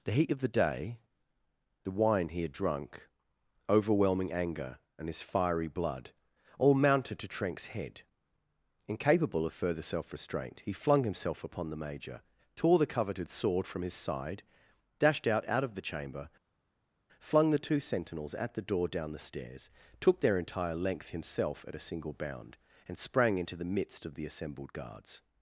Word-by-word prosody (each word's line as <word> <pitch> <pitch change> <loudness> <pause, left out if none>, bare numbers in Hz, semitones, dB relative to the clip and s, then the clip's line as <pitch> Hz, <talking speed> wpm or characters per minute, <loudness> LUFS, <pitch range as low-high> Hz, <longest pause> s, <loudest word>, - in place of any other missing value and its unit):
The - - -3
heat 155 +7 +4
of 140 -3 -1
the 130 - +2
day, 95 - 0 0.8
the 95 - -5
wine 100 -4 +3
he 85 +2 -4
had 80 -3 -3
drunk, 75 -3 -4 0.6
overwhelming 100 -4 +4
anger 80 -7 -4 0.2
and 80 - -8
his 80 - 0
fiery 85 -2 0
blood, 75 -4 -4 0.5
all 140 +2 +8
mounted 140 -1 +4
to - - -5
Trenck's - - -4
head. - - -9 0.9
Incapable 140 - +3
of 80 - -4
further 85 -3 -2
self - - -3
restraint, - - -7
he 100 - -3
flung 145 +6 +4
himself 105 -6 -3
upon 85 -3 -6
the 80 0 -7
major, 70 -1 -9 0.3
tore 175 +2 +6
the 150 - +4
coveted 100 -8 -2
sword 90 +1 +1
from 90 - -6
his 90 - -1
side, - - -1 0.6
dashed 150 -1 +4
out 110 -1 +2
out 130 +4 +2
of 120 -7 -4
the 95 - -7
chamber, 70 -3 -7 0.9
flung 155 0 +5
the 150 +1 +2
two 150 -2 +2
sentinels 80 - -4
at - - -5
the - - -4
door 90 0 0
down 75 -2 -4
the 75 - -10
stairs, 65 +1 -8 0.3
took 185 0 +5
their 95 - +4
entire 85 -1 -3
length 90 0 -3
himself - - -1
at - - -10
a - - -4
single 80 -3 -6
bound 70 -5 -9 0.3
and - - -8
sprang 120 -6 +4
into 90 0 -4
the 90 +1 -5
midst 100 - -3
of - - -12
the 75 - -7
assembled 75 -2 -6
guards. - - -10
90 Hz, 170 wpm, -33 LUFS, 80-115 Hz, 0.9 s, all